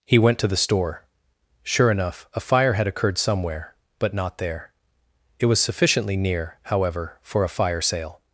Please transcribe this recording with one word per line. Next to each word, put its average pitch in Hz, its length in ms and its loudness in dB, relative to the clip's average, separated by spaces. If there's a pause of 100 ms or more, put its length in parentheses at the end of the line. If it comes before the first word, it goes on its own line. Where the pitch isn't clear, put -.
He 120 140 6
went 113 200 4
to - 80 0
the 95 100 0
store. 90 480 -2 (580)
Sure - 280 2
enough, 92 420 -4
a - 60 -6
fire 131 340 2
had 104 140 0
occurred 98 300 -2
somewhere, 85 580 -2 (240)
but 101 140 -2
not 92 240 -6
there. 80 340 -8 (680)
It 123 60 0
was 117 140 4
sufficiently 107 580 0
near, 90 460 -2
however, 87 580 -2
for - 220 -2
a 87 60 0
fire 87 320 -2
sale. 80 400 -6 (140)